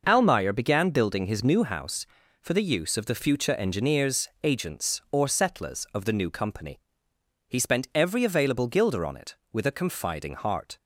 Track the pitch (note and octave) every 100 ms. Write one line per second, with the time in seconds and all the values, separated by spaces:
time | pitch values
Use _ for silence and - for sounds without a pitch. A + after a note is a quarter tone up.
0 | - A#3+ A3 A2+ G2 G2+ A#2+ D3 F3+ C#3
1 | G#2+ G2 F#2+ G#2+ A#2+ G3 D#3+ E2+ C2+ -
2 | - _ _ _ - F3 G3 G2+ D#2 -
3 | G#2+ A#2+ - C#3+ - C3+ F#2+ F#2+ C3 D3
4 | C#3 B2 - _ D#3 C3 E2+ D2 - -
5 | _ C#3+ C#3+ - F#3 - D#2 C2 - G#2
6 | G2 G#2+ F2 - G#2 - D2+ C#2 _ _
7 | _ _ _ _ _ B2+ - B2 C3 D3+
8 | F3 A#3 A#3+ E3 C#3 B2+ B2 F#3 A3+ A2+
9 | D#2 C2 - - _ A2 A#2+ - F#2 -
10 | F2+ D#2 D2 C#2+ G#2+ F#2 - -